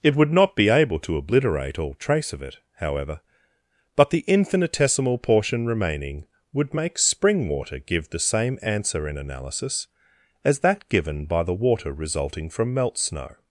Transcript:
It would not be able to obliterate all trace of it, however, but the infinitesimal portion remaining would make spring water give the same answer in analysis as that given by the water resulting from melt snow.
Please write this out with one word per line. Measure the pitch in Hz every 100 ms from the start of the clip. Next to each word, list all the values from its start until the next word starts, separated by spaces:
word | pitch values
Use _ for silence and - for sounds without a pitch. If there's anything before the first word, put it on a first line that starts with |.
It | 156
would | 143 151
not | 170 190
be | - 104
able | 131 143 80
to | - 80
obliterate | 71 127 131 76 67 73
all | 76
trace | 71 - 156 -
of | 71
it, | 67 - _ _
however, | 80 71 69 76 _ _ _ _ _ _ _
but | - 143
the | 165 -
infinitesimal | 196 190 185 170 - 139 - 131 123
portion | - 110 - 117
remaining | 117 113 90 76 71 71 - _ _
would | 135 143
make | 156 165 -
spring | - - 196 202 95
water | 71 - 67
give | - 85 78
the | 82
same | - 110 120 131
answer | 113 104 101 80 76
in | 73
analysis | 69 65 67 - 135 - - _ _ _ _ _
as | - 139
that | 175 202 _
given | 98 78 73
by | 73 85
the | 85
water | 90 123 113 73
resulting | 69 78 78 73 - 78
from | - 117
melt | 131 127 -
snow. | - 76 64 - _